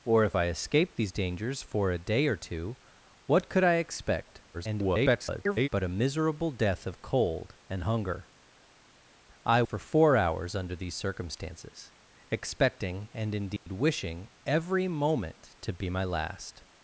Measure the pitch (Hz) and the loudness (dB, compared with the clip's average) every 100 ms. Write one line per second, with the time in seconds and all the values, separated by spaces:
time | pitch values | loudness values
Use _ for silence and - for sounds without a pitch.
0 | 123 113 104 95 87 85 - 147 180 - | 6 6 6 4 2 -2 2 2 2 0
1 | 104 - 92 90 113 135 - 107 98 87 | -2 -2 -2 -2 -4 -6 -4 0 2 0
2 | 87 113 151 98 - 82 87 123 - - | 0 0 0 -2 -6 -6 -6 -10 -18 -20
3 | - - - 160 - 190 185 170 165 - | -20 -18 2 2 4 2 4 2 -2 -6
4 | - 85 - - - 87 95 107 98 92 | -2 -2 -4 -20 -12 -8 -4 0 2 4
5 | 135 120 - 85 202 196 139 101 92 92 | 4 2 0 -4 -2 0 0 0 0 0
6 | 131 147 160 151 165 120 107 90 95 87 | 0 0 -2 0 -4 0 0 0 -6 -8
7 | - 135 98 82 - - - 95 85 117 | -2 2 2 0 -8 -18 -6 -2 0 0
8 | 92 - - - - _ - - _ _ | 0 -6 -8 -20 -20 _ -20 -20 _ _
9 | _ - - - - 117 120 104 - 156 | _ -20 -20 -6 2 2 2 -2 0 4
10 | 160 123 87 82 87 98 90 87 90 - | 6 6 4 0 -4 -4 -4 -6 -6 -4
11 | 98 - 87 - 82 85 - - - - | -6 -4 -8 -8 -10 -12 -16 -18 -20 -20
12 | _ - - 110 - - 131 - 95 92 | _ -20 -6 -6 -6 0 0 0 -6 -6
13 | 104 113 107 104 98 101 - 95 151 - | -8 -6 -2 -2 -2 -6 -8 0 0 0
14 | 87 85 101 - - 151 170 185 185 156 | -6 -8 -12 -10 -2 -2 0 -2 -2 0
15 | 147 151 82 - - - - 90 92 92 | 0 0 -2 -8 -20 -10 -8 -4 -2 -2
16 | 95 85 80 92 - - - _ | 0 -2 -4 -6 -14 -18 -20 _